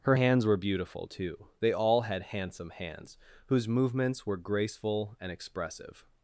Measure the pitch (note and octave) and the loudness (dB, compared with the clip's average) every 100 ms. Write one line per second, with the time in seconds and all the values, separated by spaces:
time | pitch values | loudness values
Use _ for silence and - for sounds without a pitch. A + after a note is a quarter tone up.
0 | - C3 B2+ B2+ G#2+ G2+ G2+ F#2+ F2 - | 4 4 6 6 6 2 2 -2 -4 -8
1 | E2+ - F2+ D2 - _ A2+ F#2 A2 A#2 | -10 -6 -6 -6 -18 _ 0 2 4 4
2 | A2 F#2+ F#2 G#2+ F#2 - E2+ - F2 D#2 | 2 -6 -4 -6 -6 -8 -14 -10 -10 -10
3 | - - - - - C3 A2 A#2+ C3 B2+ | -18 -20 -20 -20 0 0 2 0 2 0
4 | B2+ C3 - G2 F#2 G#2 G#2 - G#2+ G#2+ | -2 -2 -6 -6 -2 -2 -2 -2 -2 -2
5 | G#2 G#2+ F#2 F2 - F#2 D#2+ - - - | -4 -8 -12 -10 -10 -6 -6 -8 -16 -18
6 | _ _ | _ _